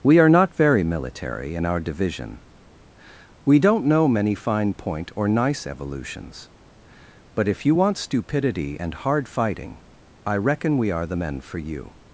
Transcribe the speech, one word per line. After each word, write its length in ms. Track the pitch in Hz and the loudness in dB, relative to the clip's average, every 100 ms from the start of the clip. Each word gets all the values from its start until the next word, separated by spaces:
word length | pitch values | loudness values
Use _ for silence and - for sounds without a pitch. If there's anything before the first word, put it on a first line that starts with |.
We 140 | 135 165 | 6 6
are 120 | 160 | 8
not 260 | 170 190 | 6 4
very 280 | - 151 120 | 2 4 4
military 720 | 82 82 64 - 65 55 69 | 2 -2 -6 -8 -10 -8 -8
in 100 | 85 | -4
our 140 | 85 87 | -2 -2
division. 640 | 80 76 95 - 57 57 - - - - - - - - - - | -4 -4 -4 -4 -12 -14 -20 -20 -20 -20 -20 -20 -20 -20 -20 -4
We 140 | - 147 | 4 6
don't 260 | 190 220 | 6 4
know 220 | 131 156 156 | 2 4 4
many 280 | 110 104 | 2 0
fine 380 | 101 - 107 104 | -2 -2 0 0
point 380 | 92 104 78 85 | -2 -6 -6 -6
or 120 | - 104 | -4 0
nice 400 | 110 131 143 - | 2 0 -4 -8
evolutions; 840 | 69 69 69 60 - 67 - - - - - - - - - - | -10 -8 -8 -10 -12 -14 -18 -20 -20 -20 -20 -20 -20 -20 -20 -10
but 120 | - 101 | -2 -2
if 180 | 98 | 0
you 100 | 143 | 2
want 240 | 165 196 190 | 4 2 0
stupidity 840 | - 127 - 143 131 90 71 73 | -4 -4 -2 -2 -2 -2 -6 -6
and 140 | 87 | -8
hard 340 | 76 135 151 123 | -4 -2 -2 -4
fighting, 540 | - 113 80 69 - - - - - 104 | -2 -2 -4 -10 -16 -20 -20 -20 -10 -4
I 100 | 101 | -2
reckon 400 | 113 147 160 143 | 0 -2 0 0
we 140 | 107 | 0
are 140 | 82 85 | -2 -2
the 100 | |
men 280 | 87 82 67 | -4 -4 -6
for 180 | - 87 | -8 -10
you." 360 | 76 73 52 - - | -8 -10 -12 -20 -20